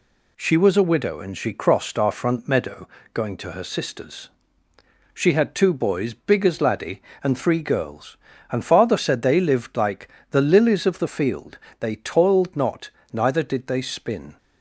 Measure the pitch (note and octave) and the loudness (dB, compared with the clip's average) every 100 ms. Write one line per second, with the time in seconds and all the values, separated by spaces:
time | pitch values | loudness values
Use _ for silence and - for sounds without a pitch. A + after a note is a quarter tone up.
0 | _ _ _ _ - E3 G3 F#3 F3+ E3 | _ _ _ _ 0 4 4 4 2 0
1 | G2 D2+ F#2 F#2+ A2+ - - B2+ - - | -2 -8 -10 -8 -8 -2 2 2 0 -2
2 | G#2 - B2 B2 - C3 - - - - | -2 0 -4 -2 0 -2 -2 -14 -20 -20
3 | _ - G#2+ F#2 F2+ E2+ F2+ - - - | _ -6 -6 -8 -10 -10 -8 -8 -8 -12
4 | D#2+ - - _ _ _ _ _ _ _ | -16 -16 -20 _ _ _ _ _ _ _
5 | _ - F#3 D3+ C#3 - F#3+ C#3+ A2 F2 | _ -2 0 2 -2 2 0 2 -2 -2
6 | A#2 A2+ - G3+ F#3+ D#3+ C3+ G2+ D#2+ G2 | -6 -8 0 2 2 2 0 0 -6 -12
7 | - - C#3 B2+ E3+ E3 D3+ A2+ D2 D2 | -16 -6 -2 0 0 0 0 -2 -2 -12
8 | - - _ - _ A#2+ - F3 A#3 G#3 | -20 -20 _ -20 _ -6 4 4 6 2
9 | - B2+ B2+ D#3+ F3 B2+ - - G#2 G2 | 0 0 2 2 2 0 -2 -2 -2 -4
10 | - - _ C#3 C#3+ F#3 A#3 G3 F#3+ E3 | -16 -20 _ 0 6 6 6 2 0 -2
11 | D#3+ - C#3 D2+ D#2 - - _ A2+ G#2+ | -6 -2 -2 -2 -10 -20 -20 _ -8 -6
12 | - E3 F#3 F#3+ F3+ D3 B2 - - _ | 0 2 4 4 0 -2 -2 -4 -20 _
13 | _ A2+ A#2+ D3+ D3+ C3 B2+ C3 B2+ - | _ 0 0 0 -2 -6 -2 -6 -4 -8
14 | - F#2+ C#2+ - _ _ | -8 -8 -10 -20 _ _